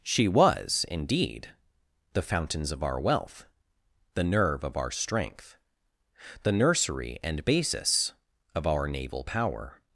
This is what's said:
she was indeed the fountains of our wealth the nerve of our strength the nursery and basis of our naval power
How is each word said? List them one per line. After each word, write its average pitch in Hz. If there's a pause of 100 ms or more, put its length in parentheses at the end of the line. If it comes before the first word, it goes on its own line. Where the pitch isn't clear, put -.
she -
was -
indeed 82 (640)
the 101
fountains 78
of 71
our 65
wealth - (720)
the 90
nerve 87
of 69
our 64
strength - (840)
the 107
nursery 101
and 78
basis - (420)
of 80
our 73
naval 65
power 95 (140)